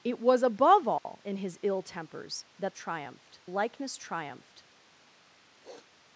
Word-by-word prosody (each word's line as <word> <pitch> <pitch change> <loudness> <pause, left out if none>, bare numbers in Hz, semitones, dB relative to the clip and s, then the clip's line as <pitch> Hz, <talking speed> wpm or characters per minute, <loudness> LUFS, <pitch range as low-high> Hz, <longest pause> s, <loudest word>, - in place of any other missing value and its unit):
It 240 0 -3
was 250 +1 +6
above 275 - +7
all - - -2
in 200 -1 -6
his 195 -3 -8
ill 195 -2 -1
tempers 170 -4 -10
that 195 -2 -5
triumphed 165 -6 -10
likeness 230 +8 -4
triumphed. - - -10
200 Hz, 115 wpm, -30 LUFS, 190-250 Hz, -, above